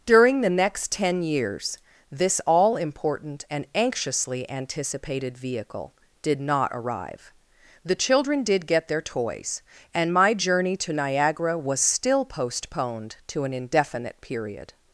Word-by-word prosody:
During 240 +3 +8
the 200 - +3
next 185 +3 +1
ten 180 -3 +1
years, 140 -11 -2 0.3
this 185 +6 +1
all 185 +8 +6
important 150 -2 -5
and 145 -1 -5
anxiously 135 - 0
anticipated 135 -1 -5
vehicle 125 -4 -8 0.3
did 145 -3 0
not 140 -2 +1
arrive. 120 -1 -8 0.5
The 185 +2 0
children 275 +6 +3
did 195 -6 +1
get 160 0 +2
their 155 0 -1
toys, 120 -7 -5 0.3
and 170 0 +1
my 190 +4 +7
journey 185 -2 +2
to 170 -3 -3
Niagara 150 +4 +1
was 135 -4 -2
still 265 - +4
postponed 120 - -5
to 150 - -4
an 135 -1 -4
indefinite 125 -1 -1
period. 105 -3 -9
155 Hz, 135 wpm, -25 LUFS, 130-185 Hz, 0.5 s, During